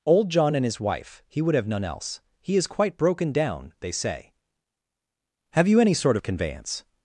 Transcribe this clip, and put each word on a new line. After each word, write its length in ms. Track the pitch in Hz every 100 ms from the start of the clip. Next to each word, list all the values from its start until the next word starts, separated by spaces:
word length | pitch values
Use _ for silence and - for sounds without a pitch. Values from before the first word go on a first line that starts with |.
"Old 240 | - 180 202
John 240 | 165 147
and 80 | 147
his 160 | 123 -
wife: 440 | 104 80 - - _
he 120 | 143
would 140 | 160
have 120 | 147 104
none 180 | 104
else. 360 | 95 71 - - _ _
He 160 | - 190
is 100 | 165
quite 300 | - 202 -
broken 340 | 165 175 165
down, 420 | 131 151 78 67 _
they 120 | 90
say." 400 | - 117 73 - _ _ _ _ _ _ _ _ _ _ _ _
"Have 160 | 160 180
you 100 | 220
any 160 | 110
sort 220 | 165 143
of 80 | 107
conveyance?" 640 | - 92 82 65 - - _ _